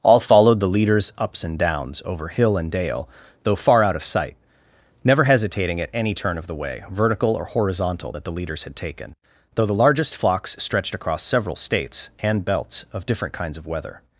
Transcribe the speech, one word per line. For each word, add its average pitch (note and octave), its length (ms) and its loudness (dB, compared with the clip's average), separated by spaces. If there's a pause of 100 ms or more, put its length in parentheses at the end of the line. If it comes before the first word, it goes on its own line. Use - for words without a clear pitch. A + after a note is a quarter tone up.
All A2+ 160 8
followed A2 400 6
the G2 100 2
leader's G#2 500 2
ups - 240 -4
and D#2+ 160 -6
downs D2 460 -2
over E2+ 240 -6
hill A2 280 2
and E2 140 -4
dale D2+ 360 -4 (360)
though G#2 120 2
far A#2 280 4
out F#2+ 120 2
of D#2 100 -6
sight, D#2+ 300 -2 (680)
never C3+ 200 4
hesitating G2+ 580 2
at D#2+ 140 -4
any A2 200 -2
turn F2+ 240 -4
of D#2+ 80 -10
the E2+ 100 -8
way, C#2 340 -8
vertical A2 460 2
or E2+ 100 -4
horizontal F#2 680 -2
that - 140 -10
the F2 80 -6
leaders E2 320 -6
had D2 120 -10
taken, D2 380 -10 (400)
though A2+ 120 2
the G#2 80 -2
largest C#3 440 2
flocks F#2 400 0
stretched - 380 -4
across D#2+ 260 -4
several G2+ 340 -2
States, - 540 -4 (100)
and G#2+ 260 -2
belts F2+ 480 -4
of F#2+ 100 -8
different G#2 300 -4
kinds D#2+ 240 -8
of D#2 80 -14
weather. D#2+ 360 -8 (180)